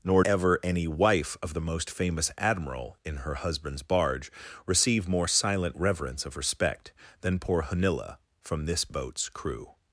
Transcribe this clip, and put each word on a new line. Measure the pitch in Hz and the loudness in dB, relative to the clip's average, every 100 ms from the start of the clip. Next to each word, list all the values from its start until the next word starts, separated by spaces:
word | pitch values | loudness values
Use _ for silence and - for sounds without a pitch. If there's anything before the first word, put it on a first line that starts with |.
Nor | 92 95 | 6 6
ever | 95 98 90 87 | 6 4 4 2
any | 90 87 82 | 2 0 -2
wife | 78 104 92 69 - | 4 4 4 0 -8
of | 90 | -6
the | 80 | -4
most | 80 82 - | -4 -4 -6
famous | - 90 80 - - | -2 -2 0 -4 -2
admiral, | 104 101 71 64 60 - | -2 0 -4 -6 -8 -10
in | - 73 | -10 -6
her | 67 | -6
husband's | 69 90 73 73 69 | -4 -4 -4 -6 -10
barge, | - 90 76 65 - - - - - | 0 2 2 -2 -8 -16 -18 -12 0
receive | 90 131 113 90 | 2 4 2 2
more | 90 87 | 0 2
silent | - 104 98 85 69 | 2 2 0 0 0
reverence | 95 85 67 71 - | 0 0 -4 -6 -8
of | 71 | -4
respect | 71 - 82 - - _ - - | -6 0 0 0 -14 _ -20 -4
than | 92 92 | -2 0
poor | - 87 | 2 0
Hunilla | 76 87 95 71 50 - _ _ | 0 2 2 0 -4 -16 _ _
from | - 80 76 | -6 -4 -2
this | 85 - | -2 -2
boat's | 71 65 - - | -4 -6 -6 -8
crew. | - 76 60 - _ _ | -6 -8 -8 -12 _ _